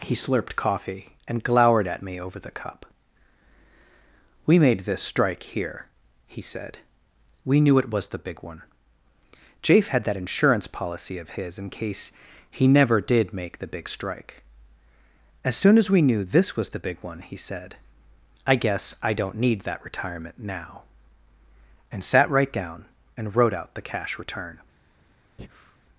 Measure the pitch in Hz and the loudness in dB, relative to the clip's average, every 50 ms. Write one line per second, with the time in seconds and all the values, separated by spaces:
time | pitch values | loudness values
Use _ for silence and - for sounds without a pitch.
0 | - - 123 - - - 131 117 101 - - - - 110 101 95 - - 95 98 | -4 -2 -2 -2 0 0 0 0 0 -2 -8 -2 -2 0 -2 -2 -4 -8 -10 -10
1 | - - _ _ _ - 117 117 - - 120 123 120 120 117 110 98 90 87 - | -14 -20 _ _ _ -6 -6 -6 -2 2 4 6 6 6 6 4 2 -2 -6 -8
2 | - 95 90 90 90 92 - 101 - - _ - - - - _ - _ _ _ | -8 -10 -10 -8 -10 -10 -12 -12 -16 -14 _ -12 -12 -12 -14 _ -20 _ _ _
3 | _ _ _ _ _ _ _ _ _ _ _ _ _ _ _ _ _ _ _ _ | _ _ _ _ _ _ _ _ _ _ _ _ _ _ _ _ _ _ _ _
4 | _ _ _ _ _ _ _ _ _ - 170 180 156 131 113 95 92 104 95 - | _ _ _ _ _ _ _ _ _ 4 6 6 6 6 4 2 -2 -6 -4 -4
5 | - - - - 110 95 87 - - - - 110 90 80 - - - _ _ _ | -4 -4 0 0 0 0 0 -6 -12 -8 -6 -6 -6 -6 -10 -14 -20 _ _ _
6 | _ _ _ _ _ _ - - 95 - - 95 98 - - - _ _ _ _ | _ _ _ _ _ _ -14 -12 -10 -10 -10 -10 -10 -12 -16 -20 _ _ _ _
7 | _ _ _ _ _ _ _ _ _ 131 135 151 151 143 139 131 127 120 107 104 | _ _ _ _ _ _ _ _ _ 2 4 6 6 6 6 6 4 2 -4 -4
8 | 92 - - - - 92 82 - - 85 80 82 - _ _ _ _ _ _ _ | -4 -4 -10 -10 -10 -10 -12 -12 -14 -16 -16 -16 -20 _ _ _ _ _ _ _
9 | _ _ _ _ _ _ - _ _ _ _ _ - - 160 220 196 - - 123 | _ _ _ _ _ _ -20 _ _ _ _ _ 2 4 4 4 4 2 -2 -2
10 | 107 113 101 95 90 - - - - 143 123 107 - - - - 95 87 85 85 | 0 -2 -4 -4 -6 -6 -2 2 4 4 4 2 0 -6 -8 -8 -6 -6 -6 -8
11 | - - 95 87 82 - - - 95 87 85 - 98 98 - - 117 107 98 - | -8 -8 -10 -10 -10 -10 -10 -10 -8 -8 -10 -10 -12 -12 -8 -6 -6 -4 -4 -4
12 | - - _ - - - - - _ _ - - 131 131 135 143 139 113 117 104 | -6 -8 _ -14 -20 -20 -20 -20 _ _ 0 4 6 6 8 6 6 4 4 0
13 | - - 123 117 107 90 101 92 90 85 - - - 82 90 87 - - - - | 2 2 2 2 2 0 -4 -10 -10 -10 -10 -14 -12 -10 -10 -10 -10 -10 -10 -8
14 | - 98 90 - - - - - _ - - - - _ _ _ _ _ _ _ | -8 -8 -8 -10 -14 -20 -20 -20 _ -20 -20 -20 -20 _ _ _ _ _ _ _
15 | _ _ _ _ _ _ _ _ - 127 120 - - 196 214 226 220 - 196 180 | _ _ _ _ _ _ _ _ -4 -2 -2 4 6 6 6 6 6 4 4 4
16 | 156 131 117 107 98 87 104 165 190 - - - 98 - - 101 - 92 87 - | 4 4 2 2 -2 2 2 2 2 2 -2 -4 -4 -4 -6 -8 -8 -8 -8 -8
17 | - 90 82 82 90 - - 92 - - 98 90 90 98 - - _ _ _ _ | -12 -14 -12 -14 -14 -14 -14 -12 -10 -10 -10 -10 -10 -14 -18 -20 _ _ _ _
18 | _ _ _ _ _ _ _ _ _ - 135 120 - 110 101 95 - - - - | _ _ _ _ _ _ _ _ _ 2 2 2 2 0 0 0 -2 -4 -6 -4
19 | - 113 107 101 101 95 101 107 120 127 113 98 - 92 85 - - - - - | -4 -4 -2 -2 -4 -4 -2 0 0 0 0 0 -4 -8 -10 -8 -12 -12 -10 -8
20 | - 92 87 85 82 82 - - 107 101 95 87 85 - - - - _ _ _ | -8 -8 -8 -10 -12 -12 -14 -12 -10 -10 -8 -10 -12 -14 -18 -20 -20 _ _ _
21 | _ _ _ _ _ _ _ _ _ _ _ _ _ _ - _ _ _ - 98 | _ _ _ _ _ _ _ _ _ _ _ _ _ _ -20 _ _ _ -8 -6
22 | - - - 127 139 - 143 135 139 - - 110 90 82 82 87 98 _ _ _ | -2 4 4 4 4 4 2 0 0 0 -2 -8 -8 -8 -12 -16 -18 _ _ _
23 | _ _ _ - 110 107 98 120 120 113 98 85 82 - _ 104 - - - 92 | _ _ _ -10 -8 -2 2 4 4 4 2 -4 -8 -10 _ -16 -12 -10 -10 -8
24 | 82 - - - - - - 98 90 85 80 - - _ _ _ _ _ _ _ | -8 -8 -12 -10 -12 -12 -10 -10 -12 -12 -14 -20 -20 _ _ _ _ _ _ _
25 | _ _ _ _ _ _ _ - - - _ - _ _ _ _ _ _ _ | _ _ _ _ _ _ _ -20 -20 -20 _ -20 _ _ _ _ _ _ _